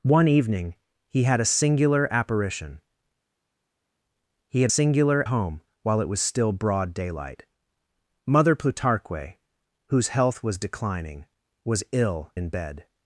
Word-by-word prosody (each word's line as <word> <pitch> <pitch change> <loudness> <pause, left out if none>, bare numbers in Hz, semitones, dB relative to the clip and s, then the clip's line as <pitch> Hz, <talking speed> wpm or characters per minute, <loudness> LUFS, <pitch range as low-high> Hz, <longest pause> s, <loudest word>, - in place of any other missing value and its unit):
One 160 +4 +6
evening 110 - +1 0.4
he 130 -2 +1
had 125 -2 +3
a 110 - +3
singular 145 -1 +3
apparition. 100 - -3 1.7
He 125 - -1
had 125 -4 +4
singular 145 -1 +3
home 95 - -3 0.2
while 110 0 +1
it 105 - -3
was 100 -1 -2
still 115 -4 +1
broad 95 -3 -2
daylight. 80 -8 -9 0.8
Mother 155 +3 +5
Plutarque, 115 - -3 0.5
whose 125 -5 +1
health 125 -2 0
was 105 -5 -4
declining, 90 -8 -7 0.4
was 115 -2 -2
ill 100 - -2
in 90 -1 -7
bed. 80 -4 -9
110 Hz, 125 wpm, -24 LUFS, 90-135 Hz, 1.7 s, One